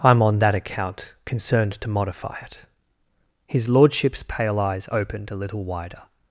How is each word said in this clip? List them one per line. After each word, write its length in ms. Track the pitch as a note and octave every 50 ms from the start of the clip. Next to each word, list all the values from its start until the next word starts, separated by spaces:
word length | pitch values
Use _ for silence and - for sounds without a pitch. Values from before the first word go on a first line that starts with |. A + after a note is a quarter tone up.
| -
I'm 180 | C3 B2 A#2
on 180 | A2 G#2+ G#2+ G#2
that 160 | A2 G#2 G2+
account 580 | F#2+ - - - - G2 F#2 F#2 - - - - _ _
concerned 480 | - C3 A2 - - B2 A2+ G#2+ G2+ F#2+ -
to 80 | - A2
modify 480 | G#2 G2+ G2 F#2 F2+ - - - - -
it." 240 | - - - - - _ _ _ _ _ _ _ _ _ _ _ _ _ _ _ _
His 220 | _ - B2+ A2+ A#2+
lordship's 540 | B2 C3 D3 D3 - - - C3+ - -
pale 380 | - - - - A2+ G#2+ G#2 G#2
eyes 280 | G2+ G2 F#2+ F#2+ - -
opened 400 | - A2 G2+ G#2 - G2+ G2+ G2+
a 60 | G#2
little 280 | F#2+ G2+ G2 G#2 G#2+ F#2+
wider. 380 | F#2 F2+ F2 F2 F2 - - - _ _ _ _ _